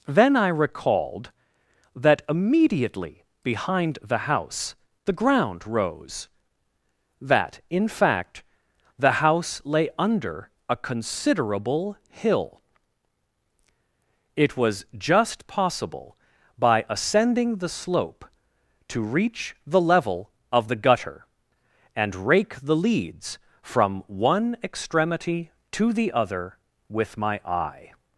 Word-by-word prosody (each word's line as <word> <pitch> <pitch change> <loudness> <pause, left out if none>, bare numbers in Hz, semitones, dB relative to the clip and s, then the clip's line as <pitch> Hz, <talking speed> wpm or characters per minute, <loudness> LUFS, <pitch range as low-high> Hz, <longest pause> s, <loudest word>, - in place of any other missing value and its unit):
Then 225 - +7
I 210 -6 +5
recalled 155 -5 -1 0.6
that 150 +3 +5
immediately 235 - +1 0.2
behind 175 -5 -1
the 105 - -1
house - - -2 0.3
the 200 - +1
ground 215 - +1
rose; 110 0 -4 0.9
that, - - +1
in 185 +6 +1
fact, 220 - 0 0.5
the - - +5
house 155 +2 +2
lay 155 +2 +1
under 200 - -2 0.2
a 125 - +1
considerable 125 - -2
hill. - - -1 1.7
It 145 -3 +2
was 110 -7 0
just 215 - +2
possible 185 -4 -4 0.4
by - - +5
ascending 235 +1 +2
the 180 -2 -5
slope 175 +2 -3 0.6
to 120 - -4
reach 170 - -2
the 190 +6 +4
level 140 - +2 0.2
of 120 -1 +2
the 125 - -1
gutter 120 +1 +2 0.7
and 105 -3 -1
rake 135 - +2
the 155 +3 +1
leads 170 - -2 0.2
from 95 -1 0
one 205 - +1
extremity 170 0 -2 0.2
to 225 +4 +2
the 225 -3 0
other 90 -6 -3 0.3
with 110 +2 -3
my 105 -1 -2
eye. 90 0 -5
155 Hz, 105 wpm, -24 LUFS, -, 1.7 s, Then